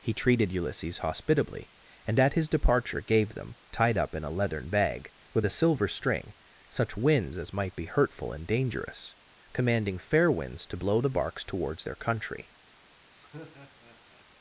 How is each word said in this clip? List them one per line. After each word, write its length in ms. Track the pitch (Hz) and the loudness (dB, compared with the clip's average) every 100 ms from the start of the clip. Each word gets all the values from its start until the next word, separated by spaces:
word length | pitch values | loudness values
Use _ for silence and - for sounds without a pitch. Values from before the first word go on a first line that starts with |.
He 120 | - | -2
treated 380 | 107 127 120 101 | 0 2 4 2
Ulysses 460 | 92 78 - 82 85 | 0 -2 -4 -8 -4
hospitably, 720 | 80 - - 151 - - - - - - - | -4 -4 0 2 0 -6 -14 -20 -20 -10 0
and 120 | 113 | 4
at 140 | 131 | 4
his 160 | 170 156 | 2 0
departure 520 | 151 - 123 - - | 4 6 4 2 -6
gave 340 | - 110 107 | 4 4 4
them, 200 | - - 117 - | -4 -12 -14 -12
tied 260 | - 117 101 | 0 2 2
up 180 | 78 | 0
in 80 | 80 | -2
a 80 | 76 | -4
leathern 380 | 85 98 78 69 | -2 -2 -2 -2
bag, 420 | 104 90 62 - - - | 0 0 -2 -12 -20 -2
with 120 | 113 | 0
a 60 | 104 | 0
silver 380 | - 165 139 101 | 2 2 2 0
string, 460 | - 131 92 - - - - - | 0 -2 -2 -6 -18 -20 -20 -8
such 260 | - 113 - | -2 -2 2
winds 420 | 131 147 76 87 | 2 4 0 -6
as 140 | 78 | -6
might 240 | 101 95 - | -4 -4 -4
be 80 | |
hurtful 480 | 85 - 143 - 62 | -2 2 0 0 -8
and 160 | 69 82 | -6 -2
dangerous, 680 | 113 131 65 50 - - - _ - - | 0 0 -4 -8 -10 -14 -16 _ -20 -8
commanding 460 | - 123 117 101 92 | 0 2 2 0 -4
fair 340 | - 156 170 | 0 4 4
winds 340 | 95 67 62 - | 2 -2 -8 -10
to 100 | 90 | -4
blow 240 | 92 110 | 0 2
the 100 | 135 | 2
barks 340 | 127 73 - | 0 -2 -6
towards 380 | - 98 73 - | -6 -4 -4 -4
their 140 | - - | -8 -6
country. 560 | - 113 - - - - - - - - - - - 151 160 139 139 - 117 113 - - - - | -4 -4 -4 -10 -12 -20 -20 -20 -20 -20 -20 -20 -20 -18 -16 -20 -20 -20 -20 -20 -20 -20 -20 -20